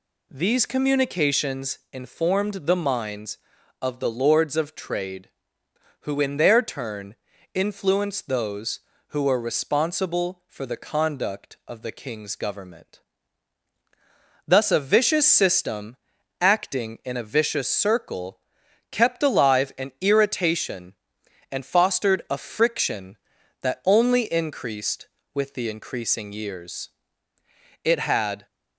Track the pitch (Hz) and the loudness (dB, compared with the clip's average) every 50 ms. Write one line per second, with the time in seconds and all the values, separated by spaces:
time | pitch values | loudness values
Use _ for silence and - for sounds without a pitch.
0 | _ _ _ _ _ _ 151 131 160 208 233 254 - - - 262 269 269 269 262 | _ _ _ _ _ _ -6 -2 0 2 2 2 0 0 0 0 2 4 4 2
1 | 262 254 - 185 151 143 139 - - 139 135 135 135 135 - - _ _ - 131 | 2 0 0 0 0 2 2 0 -2 -2 -4 -4 -6 -8 -10 -10 _ _ -12 -12
2 | 127 - - - 165 170 190 196 202 208 196 190 143 151 180 185 160 143 127 120 | -12 -12 -4 -2 0 2 2 2 0 -2 -4 -4 0 0 2 2 2 0 0 0
3 | 110 104 104 104 107 107 - _ _ _ _ _ _ _ _ _ - 131 123 120 | -2 -4 -6 -8 -10 -12 -14 _ _ _ _ _ _ _ _ _ -4 -4 -4 -2
4 | 131 120 113 120 131 147 156 156 160 147 131 160 151 143 _ - - - 123 104 | -2 -2 0 2 4 6 6 6 4 2 -2 -4 -4 -4 _ -16 -8 -4 -4 -4
5 | 98 95 95 92 92 _ _ _ _ _ _ _ _ _ _ _ _ _ _ _ | -2 -4 -6 -10 -12 _ _ _ _ _ _ _ _ _ _ _ _ _ _ _
6 | _ 151 147 139 143 139 143 143 156 185 220 240 226 - - 147 123 110 104 101 | _ -4 0 0 0 0 2 4 6 6 6 6 2 0 -8 -6 -6 -6 -6 -6
7 | 98 98 110 _ _ _ _ _ _ _ _ 180 190 208 196 - - 190 190 202 | -8 -12 -14 _ _ _ _ _ _ _ _ -2 -2 -2 -4 0 2 2 2 2
8 | 202 202 190 - - - 131 123 110 104 101 104 113 - - - _ _ _ _ | 0 -2 -4 -8 -4 -2 0 0 0 -2 -4 -6 -6 -8 -10 -10 _ _ _ _
9 | _ _ - 147 139 139 131 123 117 117 - - - _ 147 143 156 170 170 - | _ _ -4 -2 0 2 0 0 -2 -4 -4 -6 -4 _ 0 0 0 0 0 -4
10 | 190 175 170 175 175 175 185 _ _ _ _ - 139 117 120 - - - - 151 | -2 0 0 -2 -2 -2 -4 _ _ _ _ -10 -6 -6 -6 -8 -6 -4 0 0
11 | 156 160 147 127 123 104 98 - - _ - _ _ - 120 110 113 113 - - | 0 0 0 -2 -4 -4 -4 -8 -14 _ -20 _ _ -14 -12 -8 -8 -10 -10 -8
12 | - 135 113 107 107 98 - _ - 104 95 101 95 92 87 82 - _ - _ | -10 -10 -8 -8 -8 -10 -8 _ -6 -6 -6 -6 -12 -14 -16 -18 -20 _ -20 _
13 | _ _ _ _ _ _ _ _ _ _ _ _ _ _ _ _ _ _ _ _ | _ _ _ _ _ _ _ _ _ _ _ _ _ _ _ _ _ _ _ _
14 | _ _ _ _ _ _ _ _ _ - 170 202 220 - 185 156 139 135 170 233 | _ _ _ _ _ _ _ _ _ 4 4 4 4 4 0 0 2 2 2 4
15 | 254 - 311 311 285 - - - 196 180 - - - 127 110 104 104 110 127 _ | 4 4 2 2 4 4 4 4 4 2 2 0 -2 -4 -6 -6 -8 -10 -14 _
16 | _ _ _ _ _ _ _ _ 175 190 214 214 - - - 131 117 110 113 - | _ _ _ _ _ _ _ _ 2 2 2 2 -2 -6 -6 -4 -4 -6 -8 -10
17 | _ 127 123 123 110 107 113 151 151 - - 151 123 - - - - 208 226 233 | _ -6 -6 -6 -6 0 0 0 0 2 -2 -4 -4 -2 -2 0 2 2 0 0
18 | - - 107 92 90 92 - _ _ _ _ _ _ _ _ _ _ _ - - | -2 -6 -6 -6 -6 -8 -10 _ _ _ _ _ _ _ _ _ _ _ 0 2
19 | 226 247 - - 294 277 233 156 143 135 131 131 139 135 - - 131 139 _ _ | 2 2 2 0 0 4 4 6 6 6 4 2 2 -2 -6 -10 -10 -10 _ _
20 | 185 196 208 220 214 208 - - 190 165 165 - - - 104 92 90 90 _ _ | 2 4 4 4 4 2 0 -2 0 0 0 -2 -4 -6 -8 -10 -12 -16 _ _
21 | _ _ _ _ _ _ _ _ _ _ - 135 131 - - 175 175 196 190 - | _ _ _ _ _ _ _ _ _ _ -8 -8 -8 2 4 4 4 4 2 0
22 | - 196 190 180 - _ 139 139 - - - - 226 233 - - - - 117 101 | 2 2 2 0 0 _ -6 -6 -6 -14 0 0 0 0 2 -2 -4 -4 -4 -6
23 | 95 95 104 _ _ _ _ _ _ _ _ _ - 127 - _ _ 185 202 220 | -8 -12 -18 _ _ _ _ _ _ _ _ _ -2 -2 -2 _ _ 6 6 6
24 | 240 247 247 247 233 - 165 165 165 156 139 - - 120 107 104 - - - - | 6 4 2 2 2 0 -2 -2 -2 -2 -8 -8 -8 -6 -6 -6 -6 -6 -6 -8
25 | - _ _ _ _ _ _ 139 139 135 _ 131 120 110 107 110 - - - 123 | -12 _ _ _ _ _ _ -4 -4 -4 _ -4 -4 -4 -4 -6 -10 -8 -6 -4
26 | 117 - - 117 104 104 101 107 110 101 95 90 87 87 - - - - _ _ | -2 -2 -4 -4 -4 -8 -6 -6 -6 -6 -6 -8 -10 -12 -12 -12 -14 -14 _ _
27 | _ _ _ _ _ _ _ _ _ _ _ _ _ _ _ _ _ 156 165 139 | _ _ _ _ _ _ _ _ _ _ _ _ _ _ _ _ _ 0 0 0
28 | 123 147 135 117 110 104 101 101 101 _ _ _ _ _ _ | 0 0 0 0 0 -2 -4 -8 -10 _ _ _ _ _ _